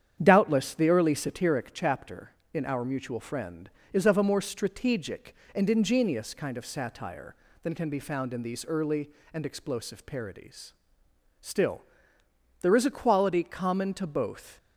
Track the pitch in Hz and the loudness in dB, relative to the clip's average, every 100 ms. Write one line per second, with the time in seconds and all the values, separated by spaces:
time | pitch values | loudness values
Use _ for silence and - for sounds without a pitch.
0 | _ _ 190 185 151 139 - - 156 180 | _ _ 8 8 8 2 0 2 4 6
1 | 160 143 139 - 175 135 - - 165 127 | 4 0 -4 -2 0 0 -4 -4 -2 -2
2 | - 92 101 _ _ 160 135 131 123 135 | -6 -16 -16 _ _ -6 -4 -4 -2 -6
3 | - 113 - 143 92 85 95 _ _ 196 | -6 -8 -6 -6 -6 -12 -18 _ _ 4
4 | 214 196 202 202 - - 202 - 247 226 | 4 6 4 2 -2 -4 -4 -2 0 0
5 | 131 92 - _ - 196 196 226 190 254 | -2 -10 -12 _ -10 -2 2 2 4 2
6 | 226 117 107 - 143 120 - 151 120 - | 2 -2 -6 -8 -8 -8 -8 -6 -8 -8
7 | 98 87 - - _ _ 170 160 160 143 | -10 -10 -16 -20 _ _ -8 -4 -4 -4
8 | - 143 131 120 117 120 - 160 151 151 | -4 -4 -4 -6 -6 -8 -4 -2 0 -2
9 | 147 - - 160 143 - - 123 - 110 | -4 -14 -12 -8 -8 -8 -6 -6 -6 -16
10 | - 139 107 90 - - - _ _ _ | -10 -10 -8 -12 -18 -20 -20 _ _ _
11 | _ _ _ _ - - 151 85 _ _ | _ _ _ _ -6 0 0 0 _ _
12 | _ _ _ _ _ _ 180 233 247 - | _ _ _ _ _ _ 4 4 2 0
13 | 240 196 196 175 170 - 185 185 196 185 | 2 4 4 0 -4 -4 -2 -2 -2 -4
14 | 180 147 104 - - - _ | -4 -2 -4 -6 -18 -20 _